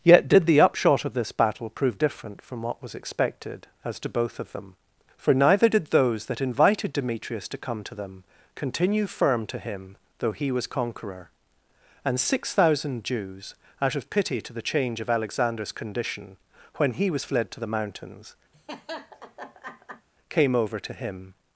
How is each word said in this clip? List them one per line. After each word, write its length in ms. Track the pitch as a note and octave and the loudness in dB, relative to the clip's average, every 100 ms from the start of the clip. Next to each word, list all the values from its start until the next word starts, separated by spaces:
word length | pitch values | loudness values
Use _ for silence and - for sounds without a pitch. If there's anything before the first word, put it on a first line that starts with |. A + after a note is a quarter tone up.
Yet 240 | E3+ E3+ C3+ | 10 8 8
did 180 | F#3 | 4
the 160 | E3 D3 | 6 6
upshot 440 | F3 - E3+ C#3 | 6 4 4 4
of 80 | C#3 | 0
this 180 | A#2+ A2 | -4 -4
battle 380 | - A2 - A2+ | 0 0 0 -10
prove 280 | - C3+ G2+ | -2 -2 0
different 440 | D3 - G#2+ G2 | -2 -2 -12 -14
from 200 | - A#2+ | -12 -8
what 200 | A#2 - | -6 -8
was 140 | B2 | -10
expected, 720 | - - - B2+ - A2 G#2 - _ | -12 -10 -2 -2 -2 -12 -12 -14 _
as 140 | B2 A2 | -10 -6
to 100 | B2 | -4
both 300 | A#2+ A#2 - | -2 -2 -6
of 120 | A#2 | -10
them; 220 | G#2 G2 F#2 _ _ _ | -10 -12 -20 _ _ _
for 160 | _ - | _ 2
neither 380 | C3 C#3 F#3 A3+ | 6 6 6 4
did 220 | G#3+ D#3 | 2 2
those 340 | D#3 B2+ A2 | 4 4 0
that 160 | - A#2+ | -4 -4
invited 540 | C3 A#2 E3 G#3 F3+ | -4 4 4 4 -2
Demetrius 540 | C#3+ B2+ A#2 - A2+ - | -2 -2 -6 -6 -8 -8
to 100 | - | -8
come 260 | - A2+ | -6 -6
to 100 | G2+ | -6
them 280 | G#2 G2 F#2+ - _ _ | -8 -10 -10 -20 _ _
continue 540 | - C#3 - F#3 G#3+ G3+ | -6 -6 0 0 2 -2
firm 360 | - D#3+ A#2+ A2 | 2 2 2 -2
to 100 | A2+ | -6
him, 380 | A#2 G2 F#2+ F#2+ _ _ | -6 -8 -10 -18 _ _
though 100 | A#2+ | -2
he 220 | G2+ C#3 | 0 -2
was 160 | B2 - | -2 -2
conqueror; 640 | - A#2+ G#2+ G#2+ F#2 F2+ _ _ _ _ _ _ _ | -4 -4 -4 -10 -10 -14 _ _ _ _ _ _ _
and 160 | C#3 B2+ | -2 -2
six 340 | - B3+ - | 0 -2 0
thousand 480 | - E3+ D3 D3 B2 | 4 4 4 -2 -6
Jews, 540 | - B2 F#2+ F#2+ - - _ _ | -4 -4 -4 -10 -16 -20 _ _
out 140 | C3+ C#3+ | -2 -2
of 120 | - | -2
pity 320 | G#3 F#3+ B2 | -2 0 -4
to 100 | - | -6
the 100 | A#2 | -8
change 380 | - D3 B2+ A2+ | -2 0 0 -2
of 100 | A2 | 0
Alexander's 640 | A#2 A2 - A#2+ A2+ G2+ | 0 0 0 0 0 -8
condition, 640 | - A2+ G#2 A2+ - - F#2+ _ _ - - | -8 -6 -4 -4 -8 -12 -18 _ _ -20 -2
when 160 | C#3 | 0
he 180 | A#2 G3 | 2 0
was 140 | C#3+ | 0
fled 260 | - B2+ A2 | 0 -2 -2
to 100 | - | -6
the 60 | A2 | -4
mountains, 680 | A2 G#2 G2 G2 G2 G2+ _ _ _ - - - D#4 - - A#3+ - C4+ - C4 A#3 - - _ _ _ | -2 -4 -8 -14 -16 -20 _ _ _ -18 -16 -12 -14 -14 -20 -20 -18 -18 -16 -18 -18 -20 -20 _ _ _
came 260 | F3 C#3 | 2 4
over 240 | B2 G#2+ G#2 | 2 0 -4
to 140 | - | -8
him. 400 | - A#2 F#2+ F#2+ - _ | -8 -8 -8 -14 -20 _